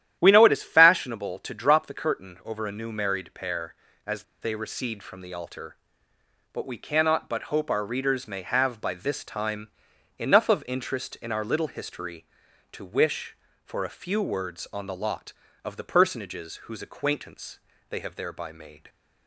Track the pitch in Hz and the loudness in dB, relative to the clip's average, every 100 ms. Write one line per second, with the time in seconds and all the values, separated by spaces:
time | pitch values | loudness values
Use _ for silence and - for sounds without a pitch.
0 | _ _ 185 208 226 143 - 160 165 180 | _ _ 8 10 10 6 4 10 10 8
1 | 131 110 98 92 - 110 120 156 - - | -2 -4 -4 -6 -8 0 4 4 4 -4
2 | 160 - 92 90 107 107 107 101 113 107 | -2 -2 -6 -12 -8 -4 -4 -4 -6 -2
3 | 101 95 90 - 92 87 82 - _ _ | -2 -2 -6 -8 -4 -4 -6 -14 _ _
4 | - 107 - _ 113 107 110 - 123 107 | -6 -6 -8 _ -6 -4 -6 -6 -6 -6
5 | - 92 90 87 82 - 80 - _ _ | -12 -12 -8 -8 -8 -10 -12 -14 _ _
6 | _ _ _ _ _ 123 131 120 - 151 | _ _ _ _ _ -8 -6 -8 -2 2
7 | 160 156 - 113 - 151 151 104 104 127 | 2 0 -2 -6 0 -2 0 -2 0 -2
8 | 135 131 113 98 92 123 131 110 98 90 | -2 -2 -4 -10 -2 0 0 -2 -6 -4
9 | 131 143 - 110 107 107 107 _ _ _ | -4 -6 -8 -4 -4 -4 -10 _ _ _
10 | _ _ 120 196 - 175 131 127 - 131 | _ _ 4 4 6 0 0 -6 -4 -6
11 | - - 117 110 107 151 117 117 - - | -6 -10 -4 -4 0 0 -2 -6 -12 -8
12 | 87 85 _ _ _ _ _ - 92 110 | -10 -10 _ _ _ _ _ -14 -4 2
13 | 151 - - - _ _ - 104 92 - | 2 2 -10 -16 _ _ -8 -4 -4 -6
14 | 175 208 160 98 92 87 - 101 98 92 | -4 -2 0 -2 -4 -8 -10 -8 -6 -4
15 | 107 95 - - _ _ 104 101 - 175 | -2 -4 -10 -20 _ _ -8 -8 2 4
16 | 180 123 95 90 82 - - 107 101 - | 4 2 -8 -8 -10 -14 -10 -10 -10 -2
17 | 143 147 - 82 - - _ _ _ 101 | -2 -2 -6 -14 -16 -16 _ _ _ -8
18 | 90 90 90 85 82 80 78 73 - _ | -6 -8 -8 -6 -10 -10 -16 -18 -20 _
19 | _ _ | _ _